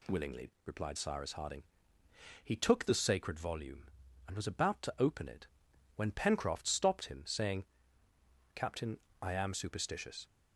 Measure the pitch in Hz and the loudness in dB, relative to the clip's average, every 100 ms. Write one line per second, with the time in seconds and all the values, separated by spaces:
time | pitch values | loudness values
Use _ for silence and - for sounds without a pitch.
0 | - 90 71 62 64 _ - - 76 73 | 0 0 0 -4 -10 _ -12 -4 -4 -2
1 | - 71 69 - 73 71 - _ _ _ | -4 -4 -4 -6 -6 -8 -12 _ _ _
2 | - - - - - 113 - 240 - - | -20 -20 -18 -18 -4 0 6 6 6 4
3 | - 92 - 80 85 80 69 67 - - | 4 2 0 -4 -2 -2 -6 -10 -16 -20
4 | - - - 95 107 92 98 - - - | -20 -18 -8 -4 -4 2 2 2 -6 4
5 | 139 - 65 60 - _ _ - - - | 2 4 -10 -10 -18 _ _ -20 -14 -2
6 | 107 - 202 427 - 82 - - 196 190 | -2 2 4 4 2 0 0 4 4 2
7 | - 69 - - 107 95 - _ _ _ | -6 -10 -6 0 0 0 -4 _ _ _
8 | _ _ _ - _ - - - 117 - | _ _ _ -20 _ -6 -4 -2 -6 -6
9 | _ _ 92 92 98 95 95 101 - - | _ _ -4 0 -2 -2 -6 -6 -6 -6
10 | - - - _ _ | -8 -12 -16 _ _